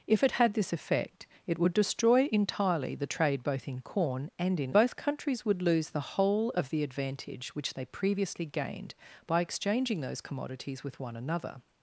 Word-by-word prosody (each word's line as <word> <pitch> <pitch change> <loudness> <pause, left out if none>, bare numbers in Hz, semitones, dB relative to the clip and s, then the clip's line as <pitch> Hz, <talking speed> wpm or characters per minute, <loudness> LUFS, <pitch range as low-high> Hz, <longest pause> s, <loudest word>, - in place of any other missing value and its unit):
If 220 +3 +4
it 270 - +5
had 235 -3 +5
this 205 -5 -1
effect, 170 - -2 0.2
it 165 -1 -2
would 175 0 +4
destroy 235 +7 +5
entirely 195 -8 +1
the 140 - -4
trade 140 -6 +1
both 135 -1 -2
in 130 -2 -6
corn 145 -2 -2
and 180 -1 +1
in 130 -2 -3
both 225 +4 +6
countries 290 -4 -2
would 200 -5 +1
lose 165 -3 +2
the 150 - -2
whole 200 - +1
of 175 - -2
the 155 -1 0
advantage 135 -1 -5
which 150 -1 -3
they 130 - -6
previously 195 0 -2
gained 145 - -6 0.3
by 170 +1 +3
exchanging 210 +4 0
those 130 - -5
commodities 135 0 -8
with 140 -1 -9
one 120 -3 -7
another. 140 +3 -5
170 Hz, 185 wpm, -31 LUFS, 140-205 Hz, 0.3 s, both